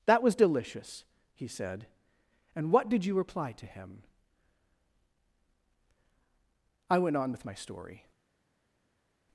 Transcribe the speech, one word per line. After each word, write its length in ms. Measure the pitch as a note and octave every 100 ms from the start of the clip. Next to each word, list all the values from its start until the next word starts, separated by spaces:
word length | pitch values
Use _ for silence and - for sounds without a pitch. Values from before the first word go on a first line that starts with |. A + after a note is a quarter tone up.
"That 180 | - A3+
was 120 | B3
delicious,' 680 | F#3+ G3 C#3 G#2+ A2+ - - - _ _
he 120 | _ B2
said; 400 | - F#2+ F#2+ A#2+ _ _ _ _ _ _
"and 160 | D#3+ D#3
what 180 | A3+ G#3+
did 160 | A#3
you 100 | F#3
reply 380 | F#3+ F3+ F#3 C#3
to 140 | - G#2
him?" 360 | G2 F#2 G2+ - _ _ _ _ _ _ _ _ _ _ _ _ _ _ _ _ _ _ _ _ _ _ _ _ _ _ _ _
I 80 | F3+
went 200 | F3 D3
on 160 | C3
with 140 | A#2
my 80 | G#2+
story. 520 | F#2+ - F#2+ F2+ F#2+ - _ _ _ _ _ _ _ _ _ _ _ _